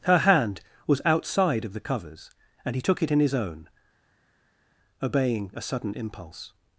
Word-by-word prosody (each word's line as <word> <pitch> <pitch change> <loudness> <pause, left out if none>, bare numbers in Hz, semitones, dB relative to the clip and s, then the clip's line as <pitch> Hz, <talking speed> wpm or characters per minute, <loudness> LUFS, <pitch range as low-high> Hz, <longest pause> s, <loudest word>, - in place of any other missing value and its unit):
Her 180 -1 +6
hand 150 - +4 0.3
was 145 -2 +3
outside 160 - +2
of 100 - -8
the 110 - -6
covers 85 - -7 0.3
and 120 - -3
he 130 - -1
took 185 +6 +1
it 155 - 0
in 150 - +5
his 145 -2 +3
own, 85 - -4 1.3
obeying 125 -7 0
a - - -9
sudden 115 -6 -3
impulse. 95 -8 -10
125 Hz, 160 wpm, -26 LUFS, 100-150 Hz, 1.3 s, Her